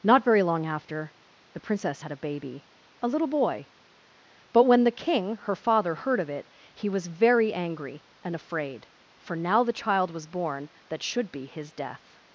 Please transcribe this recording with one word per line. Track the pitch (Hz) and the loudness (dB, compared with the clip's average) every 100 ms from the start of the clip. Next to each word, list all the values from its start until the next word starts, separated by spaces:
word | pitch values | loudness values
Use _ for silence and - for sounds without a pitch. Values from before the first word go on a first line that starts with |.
Not | 196 262 | 6 6
very | 247 220 | 6 4
long | 180 165 | 4 0
after, | 160 156 - 156 156 _ _ _ _ | -2 -6 -6 -8 -8 _ _ _ _
the | - | -16
Princess | - 202 175 143 | -4 -2 -2 -6
had | 156 | -10
a | 139 | -8
baby, | 151 147 139 131 _ _ _ _ | -6 -6 -8 -12 _ _ _ _
a | 240 | -2
little | 269 302 | 0 0
boy, | 294 208 117 139 _ _ _ _ _ _ _ _ | 2 0 0 -10 _ _ _ _ _ _ _ _
but | 233 | 4
when | 254 240 | 6 6
the | 240 | 4
King | - - 285 185 220 | 0 0 0 0 -6
her | - 196 | -4 -4
father | - 220 175 | 2 2 2
heard | 160 269 247 | -4 -2 -2
of | 151 | -2
it | 143 - - - | -8 -10 -20 -20
he | - 208 | -6 -2
was | 190 175 | -2 -6
very | 165 226 240 220 | 2 4 4 2
angry | 180 170 156 139 143 _ _ | -2 -4 -6 -10 -12 _ _
and | 180 170 | -8 -8
afraid, | - 165 139 123 - _ _ _ | -6 -6 -6 -10 -18 _ _ _
for | - 165 | -8 -4
now | 170 214 | 2 2
the | 233 | 2
child | - 220 196 185 | -2 0 0 0
was | 165 156 | -4 -8
born | 180 170 139 147 _ _ | -6 -4 -6 -10 _ _
that | 156 | -8
should | - 240 214 | -4 -4 -4
be | 143 135 | -8 -10
his | 160 147 | -12 -12
death. | - 135 120 _ - _ | -8 -10 -10 _ -20 _